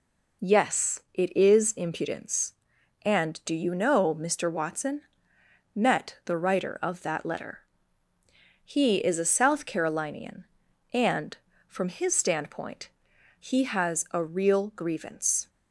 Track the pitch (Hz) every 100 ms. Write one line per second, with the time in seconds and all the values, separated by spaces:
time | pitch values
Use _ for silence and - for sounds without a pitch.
0 | _ _ _ _ 185 208 156 - - -
1 | _ - 180 - 196 214 214 - 175 160
2 | 160 82 - - - _ _ _ _ _
3 | 208 202 160 156 - 165 175 180 233 262
4 | 170 160 165 - 170 165 156 - 269 294
5 | _ _ _ _ _ _ _ 202 254 202
6 | - - - 170 180 190 - - 170 180
7 | 160 156 - 165 - - _ _ _ _
8 | _ _ _ _ _ _ _ 285 269 196
9 | - 165 165 - 262 294 - 190 160 156
10 | 151 143 - - - _ _ _ _ 240
11 | 220 156 156 - _ _ _ - 185 -
12 | 359 - - 160 156 - - - - _
13 | _ _ _ _ - 262 262 202 175 160
14 | - 175 160 175 196 196 208 - 170 160
15 | - - - - - _ _